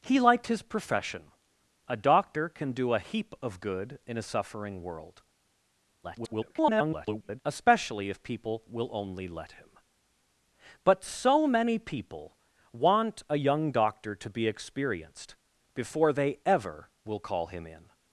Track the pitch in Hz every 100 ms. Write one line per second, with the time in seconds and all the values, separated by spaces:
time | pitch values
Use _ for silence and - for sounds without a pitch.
0 | - 262 240 240 - 226 - 220 - 107
1 | - 90 76 _ _ _ _ _ - 117
2 | 135 170 190 151 165 - 143 123 123 110
3 | - 220 208 - 127 92 104 92 107 139
4 | - 117 - 110 101 110 104 95 87 80
5 | 82 _ _ _ _ _ _ _ _ _
6 | 85 113 113 110 - - 320 220 156 -
7 | - - - 127 147 - - 233 - 104
8 | 98 95 - 117 113 110 - 113 117 113
9 | 101 92 92 80 78 - - _ _ _
10 | _ _ _ _ _ _ - - - 190
11 | - - 254 294 302 233 233 226 226 135
12 | - 80 78 _ _ _ _ 117 156 208
13 | 226 - - 151 139 147 156 127 107 -
14 | 107 101 110 117 110 104 - - 139 90
15 | 80 - - - _ _ _ - 117 156
16 | 156 139 143 143 - 185 95 76 - _
17 | 107 104 - 92 85 90 80 80 85 _
18 | _